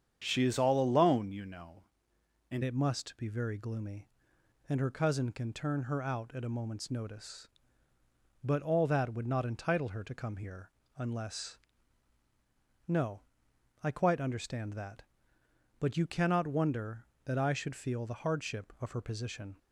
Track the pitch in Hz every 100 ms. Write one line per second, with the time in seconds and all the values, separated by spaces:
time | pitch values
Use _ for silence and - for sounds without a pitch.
0 | _ _ - - 127 117 127 135 131 131
1 | 170 123 98 101 98 90 85 85 _ _
2 | _ _ _ _ _ 127 127 123 143 123
3 | - - 113 110 117 104 113 110 104 101
4 | - _ _ _ _ _ - 139 131 -
5 | 156 139 123 - 117 - 151 143 123 139
6 | 135 123 113 131 117 117 113 110 - 120
7 | 110 104 - - - _ _ _ _ _
8 | _ _ _ _ 123 143 147 165 156 143
9 | 120 113 117 131 120 113 - 170 127 104
10 | 98 131 117 101 98 92 90 _ _ -
11 | 120 117 107 - - - _ _ _ _
12 | _ _ _ _ _ _ _ _ - 170
13 | 117 98 _ _ _ _ _ _ 151 -
14 | 180 170 131 120 - 120 107 104 98 101
15 | - _ _ _ _ _ _ _ 147 160
16 | 165 - 175 175 160 143 156 123 107 113
17 | - _ - 131 135 139 - 131 135 120
18 | 117 120 160 160 - 107 - - 120 120
19 | - 107 120 - 101 95 _